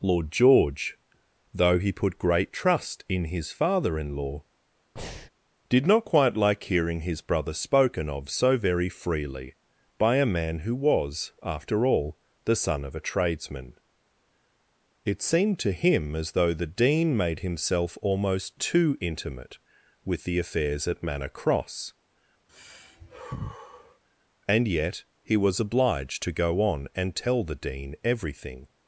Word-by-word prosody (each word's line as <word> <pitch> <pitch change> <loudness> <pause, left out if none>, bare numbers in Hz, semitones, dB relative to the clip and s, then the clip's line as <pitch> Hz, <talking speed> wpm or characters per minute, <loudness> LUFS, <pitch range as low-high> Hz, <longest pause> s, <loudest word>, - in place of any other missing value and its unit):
Lord 85 -5 +1
George, 120 - +5 0.6
though 90 0 +4
he 100 +3 0
put 95 -1 -2
great 85 -1 +1
trust - - 0
in 90 -2 -1
his 80 -1 -5
father 175 - +1
in 75 -2 -6
law, 70 +1 -6 1.3
did 125 +4 +4
not 220 +4 +6
quite 140 -8 +4
like 105 -1 +3
hearing 85 -3 0
his 85 -1 -5
brother 80 - -2
spoken 120 - +2
of 70 -1 -8
so 130 - +3
very 90 -4 0
freely 70 -7 -5 0.4
by 115 +4 +4
a 140 0 +4
man 80 -6 -2
who 115 +8 -3
was, 85 - 0
after 110 +4 -1
all, 75 - +1 0.3
the 115 - +3
son 75 -8 -1
of 70 - -10
a - - -6
tradesman. 70 -7 -3 1.3
It 100 - -2
seemed 190 +3 +2
to 100 - +1
him 90 - +2
as 80 +1 -4
though 85 -1 +3
the 85 +1 -4
Dean 135 - +3
made 85 -6 -1
himself 85 -1 -1
almost 95 -1 -1
too 170 -4 +2
intimate 80 -8 -7 0.5
with - - -3
the 90 0 -1
affairs 75 -4 -2
at - - -3
Manor 70 -1 -5
Cross, - - -2 2.5
and 110 +4 +4
yet 85 -3 -2 0.2
he 110 - +1
was 100 -2 +2
obliged 115 - 0
to - - -2
go 85 +3 +1
on 75 -10 0
and 95 -2 -2
tell 125 -3 0
the 75 -2 -6
Dean 70 +1 -8
everything. 75 - -4
90 Hz, 140 wpm, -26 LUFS, 75-115 Hz, 2.5 s, not